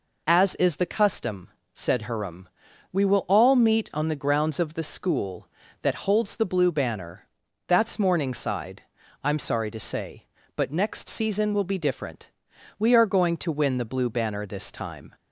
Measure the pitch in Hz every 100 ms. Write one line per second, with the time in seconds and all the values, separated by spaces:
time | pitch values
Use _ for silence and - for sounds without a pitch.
0 | _ _ - 175 190 - 180 - 180 -
1 | 208 - 123 101 90 _ _ - - 127
2 | 110 113 98 85 95 _ _ _ _ 190
3 | 196 196 - 202 247 262 226 220 214 -
4 | 160 147 143 147 156 151 156 160 156 -
5 | 185 139 98 92 - _ - _ 143 -
6 | - 208 220 - 202 180 180 151 127 107
7 | 85 90 _ _ _ _ - 180 220 -
8 | 196 175 135 123 117 95 78 98 _ _
9 | _ _ 139 151 - 117 110 110 - 120
10 | 92 71 _ _ _ - 127 156 214 -
11 | - - 220 196 208 202 185 190 147 -
12 | 90 82 - _ _ _ - _ 226 240
13 | 220 190 175 170 180 147 143 127 113 131
14 | 123 117 110 104 101 98 - - 92 76
15 | 85 _ _